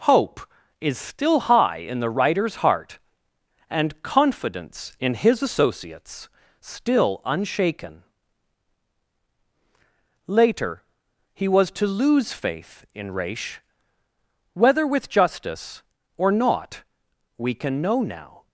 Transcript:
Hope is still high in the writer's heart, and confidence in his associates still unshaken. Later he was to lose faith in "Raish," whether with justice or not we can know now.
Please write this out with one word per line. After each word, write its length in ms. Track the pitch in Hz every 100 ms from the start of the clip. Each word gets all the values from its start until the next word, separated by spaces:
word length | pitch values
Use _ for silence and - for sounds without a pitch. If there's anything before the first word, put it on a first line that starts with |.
Hope 360 | - 254 101 - - _ _ _
is 180 | 156 127
still 440 | - - 302 320
high 360 | - 240 110 82
in 220 | 87 123
the 100 | 117
writer's 460 | 117 131 170 220
heart, 420 | - 160 87 - - _ _ _ _ _ _ _
and 320 | 160 151 -
confidence 960 | - - 294 - 113 90 82 - - -
in 160 | 127
his 280 | 117 202 247
associates 880 | 269 - 139 95 85 78 - - - _ _ _
still 580 | - - - 247 117 95 120
unshaken. 800 | 151 202 - 180 - 80 80 _ _ _ _ _ _ _ _ _ _ _ _ _ _ _ _ _ _ _ _ _ _ -
Later 560 | 208 233 - 101 82 _ _ _ _ _
he 140 | _ 190
was 220 | 190 190
to 140 | - 208
lose 460 | 196 277 294 226
faith 540 | - 98 82 - - _
in 180 | 104 101
"Raish," 480 | 95 90 117 - - _ _ _ _ _ _ _ _ _
whether 320 | 175 240 277 302
with 240 | 277 -
justice 720 | 202 175 - 90 80 - - _ _ _ -
or 160 | 190
not 500 | 214 247 98 - - _ _ _ _ _ -
we 180 | 120
can 280 | 120 147 135
know 200 | 175 247
now. 420 | 175 85 73 - _